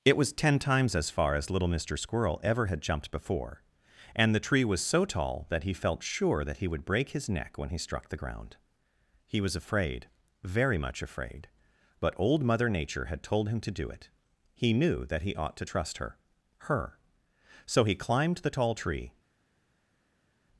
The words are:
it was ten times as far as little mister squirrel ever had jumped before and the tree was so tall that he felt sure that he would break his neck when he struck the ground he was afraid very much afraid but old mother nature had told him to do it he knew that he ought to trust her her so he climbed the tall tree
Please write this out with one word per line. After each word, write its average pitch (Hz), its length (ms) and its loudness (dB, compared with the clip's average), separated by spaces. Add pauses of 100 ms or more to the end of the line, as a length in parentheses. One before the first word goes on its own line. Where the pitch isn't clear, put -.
it 135 140 6
was 139 160 2
ten 147 240 4
times 131 380 2
as 78 160 0
far 73 240 2
as 73 160 -2
little 90 160 2
mister 80 280 0
squirrel 107 480 -2
ever 113 220 2
had 90 160 -2
jumped 76 300 -2
before 67 500 -4 (540)
and 113 180 4
the 107 60 4
tree 131 260 2
was 98 160 2
so 180 240 2
tall 73 440 -4
that 85 120 0
he 95 120 -2
felt 90 280 0
sure 127 420 0
that 71 140 -4
he 95 100 -2
would 78 180 -4
break 117 240 0
his 143 200 -6
neck 80 300 -4
when 71 100 -4
he 80 80 -4
struck - 320 -6
the 80 80 -6
ground 57 400 -10 (680)
he 110 120 -2
was 98 160 0
afraid 82 540 -2 (320)
very 104 380 0
much 65 240 -4
afraid - 460 -10 (500)
but 82 180 0
old 135 240 4
mother 117 260 4
nature 76 380 -2
had 71 160 -6
told 104 280 0
him 113 120 -2
to - 80 -6
do 80 220 -4
it - 180 -16 (460)
he 117 180 4
knew 113 320 2
that 78 160 -2
he 98 140 -2
ought 78 220 -4
to - 80 -6
trust - 340 -4
her - 180 -8 (520)
her - 320 -4 (680)
so - 160 4
he 104 140 4
climbed 151 420 0
the 147 120 -2
tall 117 260 0
tree 64 380 -6 (1500)